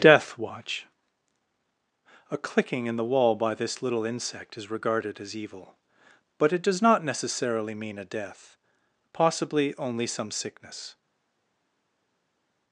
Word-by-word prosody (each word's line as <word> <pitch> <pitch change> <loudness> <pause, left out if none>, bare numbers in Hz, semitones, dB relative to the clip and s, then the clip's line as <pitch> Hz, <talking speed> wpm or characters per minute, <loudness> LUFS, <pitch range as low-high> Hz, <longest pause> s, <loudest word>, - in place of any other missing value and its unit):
DEATH - - +10
WATCH. - - -6 1.4
A - - -2
clicking 145 - 0
in 115 - -2
the 115 -1 -1
wall 120 -2 +5
by 110 0 0
this 115 +3 -4
little 120 -3 0
insect 120 +1 -5
is 110 -1 -11
regarded 110 -1 -2
as 100 +1 -9
evil, 95 -5 -12 0.6
but 150 - +5
it 180 -1 0
does 195 -2 +2
not 225 -5 +7
necessarily 115 -5 -2
mean 105 -1 -9
a 100 - -9
death; - - -10 0.6
possibly 160 -3 +2
only 120 -1 -3
some 115 -4 -4
sickness. - - -7
115 Hz, 125 wpm, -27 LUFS, 110-140 Hz, 1.4 s, DEATH